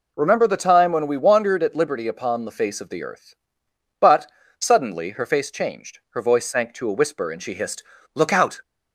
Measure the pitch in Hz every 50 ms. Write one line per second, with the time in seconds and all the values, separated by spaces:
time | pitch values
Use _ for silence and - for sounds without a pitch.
0 | _ _ _ - 147 170 220 226 233 202 196 175 - 185 180 175 175 175 170 156
1 | 151 143 147 135 131 190 208 214 214 202 190 180 160 151 - 151 165 147 139 117
2 | 113 113 110 - 127 123 117 117 117 107 - - 113 104 104 - 98 85 - 85
3 | 69 62 - _ _ - _ _ _ _ _ _ _ _ _ _ _ _ _ _
4 | - 185 147 - - _ _ _ _ _ _ _ - - 240 214 135 110 87 82
5 | 82 92 107 - 120 - 156 143 139 - - - 185 131 82 - - - - _
6 | _ _ _ 123 104 120 120 120 117 - - 127 117 117 _ - 127 110 98 98
7 | 147 - - - 90 80 80 90 - 117 95 95 104 90 - - _ _ - _
8 | _ _ _ 139 156 - 202 185 160 113 - - _ _ _ _ _ _